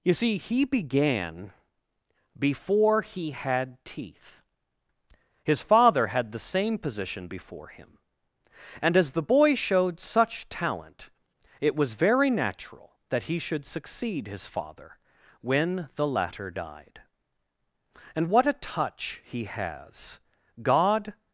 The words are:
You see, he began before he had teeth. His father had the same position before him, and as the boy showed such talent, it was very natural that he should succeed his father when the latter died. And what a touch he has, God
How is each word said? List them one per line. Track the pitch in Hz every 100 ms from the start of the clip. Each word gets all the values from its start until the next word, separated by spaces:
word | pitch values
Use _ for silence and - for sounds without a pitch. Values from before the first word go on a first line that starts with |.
You | 180
see, | 175 233 202
he | - 240
began | 269 247 147 135 147 117 85 82 98 _ _ _ _ _ _ _ _ -
before | 143 135 - 202 214 214
he | - 180 160
had | 135 135 127 131 127
teeth. | - - 101 - - - _ _ _ _ _ _ _ _ _ _
His | - 147
father | - 220 240 147 107
had | 123 117
the | 110
same | - 185 214 220
position | 147 104 92 - 90
before | 92 - 82 76
him, | - - _ _ _ _ _ _ - - -
and | 165 175
as | 151
the | 165
boy | 151 269 302
showed | 269 - 185 185 165
such | - 226 226 - -
talent, | - 170 92 80 - - _ _ _ _ _
it | 147 139
was | 139
very | 107 180 254 277
natural | 220 110 - - - - _ _
that | 123
he | - 165
should | - 156
succeed | - 160 - - 233 170 104
his | 98 -
father | - 78 76 76 - _ _ _ _
when | 120 139 170 185 151 -
the | 147
latter | 117 87 - 95
died. | 87 80 76 73 - _ _ _ _ _ _ _ _ _ - - -
And | 165
what | 220 262
a |
touch | - - - 123 - - -
he | _ 120
has, | 104 113 90 71 73 - - - _ _ _ -
God | 117 139 190 214 208 - _